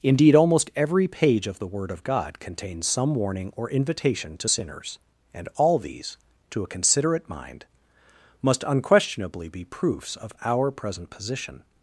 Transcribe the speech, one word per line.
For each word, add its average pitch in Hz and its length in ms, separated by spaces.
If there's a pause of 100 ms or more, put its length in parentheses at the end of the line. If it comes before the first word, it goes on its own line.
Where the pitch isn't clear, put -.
Indeed 139 320
almost 165 400
every 170 320
page 117 380
of 98 140
the 101 80
word 95 240
of 87 120
God 98 360
contains 87 480
some 139 260
warning 95 420
or 117 140
invitation 135 680
to - 100
sinners; - 520 (340)
and - 240
all 160 200
these, 69 400 (340)
to 107 120
a 87 40
considerate 143 600
mind, 64 380 (760)
must 131 220
unquestionably 110 840
be 90 160
proofs - 500
of 107 160 (140)
our 127 260
present 98 380
position. 101 540 (200)